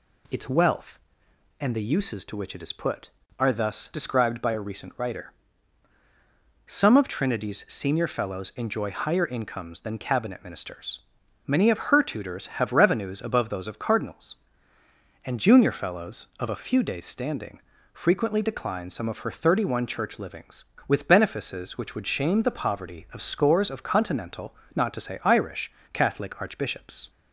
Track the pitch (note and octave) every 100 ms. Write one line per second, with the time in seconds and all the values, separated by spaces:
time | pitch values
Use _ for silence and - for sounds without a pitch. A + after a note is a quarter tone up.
0 | _ _ _ B2 - C3+ E3+ - - -
1 | _ _ _ _ _ _ C3+ A2+ G#2+ E3+
2 | - G2+ - G#2 F#2+ F2+ E2 - - -
3 | - _ _ - C3 A2 G#2+ - - D3+
4 | - C3 A#2+ A#2 A#2+ A2+ G2+ F#2+ F#2+ -
5 | B2 F#2 - _ _ _ _ _ _ _
6 | _ _ _ _ _ _ - - G3+ C4
7 | C4+ - C3 A2+ G#2+ G2 - - C#3 D#3+
8 | E3+ - G2 F#2+ G2 - A#2 A2 G#2 -
9 | - F3+ F3+ B2 G#2+ - E2+ E2+ A2 A2
10 | - C3 A2+ F#2+ F#2 E2+ - - - -
11 | _ _ _ _ - D3 G#3+ G#3+ - -
12 | - A2 F#2+ F2+ - - B2+ B2+ F#3+ B2+
13 | F#2+ G2 A#2+ B2 A2 F#2+ F#2+ G2+ - A3
14 | A2+ - - - _ _ _ _ _ _
15 | _ _ - A#2+ F3+ B3+ D#3+ - F#2 F2
16 | E2+ G#2 - - A#2 G2+ - C4 D#3+ F2+
17 | - - C3 C#3 - - _ _ _ -
18 | - F#3 A3 G#3+ G#3+ G#3+ A2 F#2 F2+ -
19 | A2+ A2 F#2+ - E3 G3 F#3 B2 B2 -
20 | G#2+ - F#2+ E2 - - _ - - C#3+
21 | - F#3 A3 G#2 - F#2 F2+ - A2+ A2
22 | G2 - C#3+ G#3 A3 - A#2 G2+ F2+ F2
23 | - A2 - - D3 F3 G3+ C3 - G3+
24 | A3 C3+ F2+ - G2 - - - A#2+ -
25 | - - F3+ A3+ G#2 - - _ _ -
26 | B2 - G2 - F#2+ - C#3 - - -
27 | - _ _